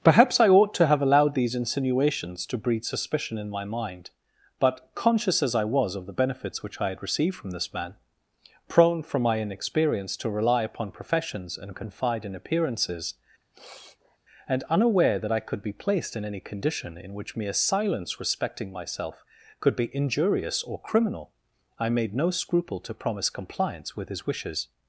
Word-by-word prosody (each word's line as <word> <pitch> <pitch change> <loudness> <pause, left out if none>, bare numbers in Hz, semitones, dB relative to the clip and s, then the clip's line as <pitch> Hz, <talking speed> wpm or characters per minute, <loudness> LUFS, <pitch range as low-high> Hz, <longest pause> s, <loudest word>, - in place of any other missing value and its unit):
Perhaps 235 +11 +8
I 225 -3 +8
ought 205 +2 +8
to 170 - +6
have 150 -1 +4
allowed 145 +1 +5
these 125 -3 +1
insinuations 125 -7 0
to 125 - -3
breed 115 0 -1
suspicion 145 -6 -2
in 105 -1 -7
my 100 0 -5
mind; 100 -5 -6 0.5
but, 130 0 +1
conscious 220 -8 +3
as 130 -4 +1
I 110 -2 +2
was 110 -3 +1
of 95 -2 -8
the 100 - -10
benefits 130 0 -1
which - - -9
I - - +1
had 95 - -9
received 160 - 0
from 95 - -10
this 90 -1 -4
man; 85 +2 -6 0.7
prone, 170 -1 +6
from 145 - -2
my 115 -2 +2
inexperience, 105 +1 -1
to 115 - -4
rely 115 +3 +2
upon 110 -1 -5
professions 105 - -3
and 100 0 -12
confide 115 +1 -3
in 100 -2 -7
appearances; 105 - -2 1.3
and 130 0 0
unaware 195 +2 +4
that 105 - -4
I 110 - +2
could 105 - -6
be 105 - -5
placed 195 - -2
in 105 - -4
any 105 -2 -6
condition 100 - -4
in 95 +3 -13
which 100 0 -9
mere 105 -3 -4
silence 195 - +1
respecting 95 - -3
myself 90 -2 -7 0.4
could - - +3
be 120 +1 -2
injurious 150 - +1
or - - -8
criminal, 220 -1 0 0.5
I 115 - -1
made 115 -2 0
no 170 +7 +2
scruple 175 - -1
to - - -9
promise - - -1
compliance - - -5
with - - -7
his - - -7
wishes. - - -3
120 Hz, 175 wpm, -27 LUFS, 100-155 Hz, 1.3 s, Perhaps